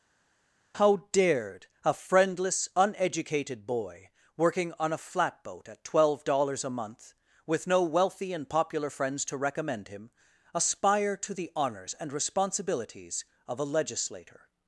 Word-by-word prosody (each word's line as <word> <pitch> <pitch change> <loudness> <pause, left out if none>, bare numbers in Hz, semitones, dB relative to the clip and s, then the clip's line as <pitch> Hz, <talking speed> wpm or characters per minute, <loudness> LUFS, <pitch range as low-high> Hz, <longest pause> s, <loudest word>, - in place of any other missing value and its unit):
How 205 -1 +5
dared 195 - +2 0.2
a - - +5
"friendless, 190 0 +3
uneducated 160 - 0
boy, 95 -6 -6 0.3
working 170 +1 +1
on 160 0 0
a 160 - -1
flatboat - - -3
at - - -18
twelve 150 -2 +3
dollars 140 -2 +1
a 135 - -4
month," 115 -2 -9 0.3
with 160 +2 -1
"no 185 0 +5
wealthy 185 +3 +1
and 145 -6 -7
popular 155 -2 0
friends 135 0 -2
to 140 - -5
recommend" 140 -7 -3
him, 105 +3 -15 0.4
aspire 200 +4 +3
to 200 - -5
the 185 -4 -7
honors 100 -8 -3
and 155 -4 -8
responsibilities 185 - -2 0.2
of - - -7
a - - 0
legislator? 145 -5 -3
160 Hz, 135 wpm, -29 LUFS, 135-185 Hz, 0.4 s, How